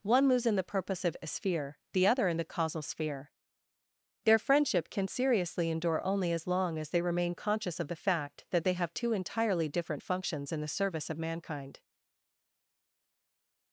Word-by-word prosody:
One 255 Hz, +6 st, +5 dB
moves 250 Hz, -2 st, +4 dB
in 225 Hz, -3 st, +4 dB
the 190 Hz, -, +2 dB
purposive 185 Hz, -2 st, -2 dB
sphere, 155 Hz, -3 st, -2 dB, 0.2 s
the 185 Hz, 0 st, +5 dB
other 235 Hz, -2 st, +4 dB
in 170 Hz, -2 st, +1 dB
the 165 Hz, -, -1 dB
causal 160 Hz, -1 st, -2 dB
sphere. 145 Hz, -1 st, -5 dB, 0.9 s
Their 220 Hz, 0 st, +7 dB
friendship 265 Hz, -, +3 dB
can 195 Hz, -1 st, -1 dB
seriously 190 Hz, -9 st, +1 dB
endure 160 Hz, 0 st, 0 dB
only 190 Hz, -2 st, +1 dB
as 165 Hz, 0 st, -2 dB
long 180 Hz, -2 st, +1 dB
as 155 Hz, -1 st, -5 dB
they 175 Hz, 0 st, +2 dB
remain 175 Hz, 0 st, 0 dB
conscious 210 Hz, -3 st, -2 dB
of 170 Hz, -, -2 dB
the 175 Hz, -, -4 dB
fact 160 Hz, -4 st, -2 dB
that 175 Hz, -3 st, +2 dB
they 185 Hz, -, +3 dB
have 175 Hz, -2 st, -2 dB
two 235 Hz, -1 st, 0 dB
entirely 195 Hz, -3 st, 0 dB
different 155 Hz, -1 st, -3 dB
functions 170 Hz, -6 st, -3 dB
in 155 Hz, -2 st, -2 dB
the 150 Hz, -, -4 dB
service 165 Hz, -3 st, -1 dB
of 160 Hz, -, -4 dB
mankind. 160 Hz, -4 st, -6 dB
175 Hz, 170 wpm, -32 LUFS, 160-195 Hz, 0.9 s, Their